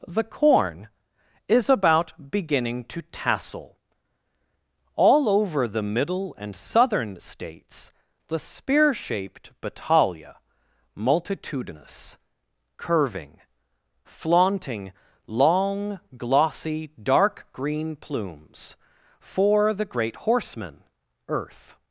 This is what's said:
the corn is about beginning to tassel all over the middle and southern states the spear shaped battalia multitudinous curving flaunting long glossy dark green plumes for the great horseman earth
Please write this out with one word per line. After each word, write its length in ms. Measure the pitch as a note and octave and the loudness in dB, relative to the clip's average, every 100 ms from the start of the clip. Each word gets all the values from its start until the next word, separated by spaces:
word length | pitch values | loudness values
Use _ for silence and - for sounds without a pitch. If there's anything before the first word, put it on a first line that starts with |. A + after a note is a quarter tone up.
| - | -4
the 160 | F3+ | -4
corn 640 | A3+ - D4+ G#3+ F#2 D#2+ G#2+ _ _ _ _ _ - | -4 2 4 6 2 -4 -18 _ _ _ _ _ 2
is 220 | A#3+ - | 2 4
about 640 | B3 F3 D#3+ E3+ - C#3 | 4 6 4 2 -10 -4
beginning 540 | G#3 D#3+ C#3 A#2+ A#2+ | -4 0 0 0 -6
to 180 | A#2 E3+ | -8 -10
tassel 760 | - - B2+ G#2+ - F#2 C#2 _ _ _ _ _ _ _ _ _ _ _ _ | -10 -4 0 0 -2 -10 -12 _ _ _ _ _ _ _ _ _ _ _ _
all 340 | - F#3+ D4 B3+ | 2 4 6 4
over 380 | G3+ G3+ D3+ A#2 | 2 2 0 0
the 160 | G#2+ | 0
middle 500 | G#2 A2 D3 F#3 F#3+ - | 0 0 0 -4 -6 -8
and 160 | G#2+ | -10
southern 640 | - - A3+ B3 E3+ A2 F#2+ | -8 0 2 4 2 -4 -8
states 720 | - - E2+ E2 _ - - _ _ _ _ | -14 -12 -12 -12 _ -14 -14 _ _ _ _
the 120 | D#3+ | -6
spear 540 | - - - C#4+ D4+ | -6 -10 0 4 4
shaped 580 | A#3+ - G#2+ F#2+ - - _ | 2 -4 -6 -6 -14 -20 _
battalia 760 | G#2 - - D#3+ A2 E2 D2 - _ _ _ _ _ | -10 -10 2 4 4 -2 -14 -20 _ _ _ _ _
multitudinous 1200 | - A#2 E3 E3+ F#3+ - C3+ F#2 D#2 - - - - _ _ _ _ _ _ | -4 0 0 0 -8 -6 -8 -8 -12 -14 -12 -12 -14 _ _ _ _ _ _
curving 640 | - E3+ C3+ F#2 C#2+ D#2+ _ _ _ _ _ _ | 0 2 2 -4 -12 -20 _ _ _ _ _ _
flaunting 880 | _ - D#3+ E3+ F#3 G3 - A2 F#2+ - _ _ - | _ -10 2 4 4 0 -4 -8 -8 -14 _ _ -6
long 720 | A2 C#3+ F#3 G3 G3 G#3 G3 _ B2 | 2 2 2 -2 -4 -6 -8 _ -10
glossy 720 | A#2+ C3+ D#3 - D#3+ D#3 D#3 - | 2 2 2 -2 -6 -6 -10 -6
dark 460 | G#2+ C#3 G3+ - - | 2 2 2 -2 -20
green 420 | - C#3+ D3+ D#3+ | -6 -4 -2 -4
plumes 800 | D3+ - C#3 G2 D2+ D#2 - - - _ _ _ _ | -8 -6 -4 -4 -10 -14 -10 -10 -10 _ _ _ _
for 520 | - - G3+ G#3 G#3+ | -8 0 2 4 2
the 120 | G3 | -2
great 300 | G#3 B2 A2+ - - | -4 -2 -2 -2 0
horseman 560 | A#3+ - A#2 F2+ D2 _ _ _ _ - | 0 -2 -8 -10 -10 _ _ _ _ -6
earth 480 | C#3+ E2+ - - - _ | -6 -6 -16 -20 -20 _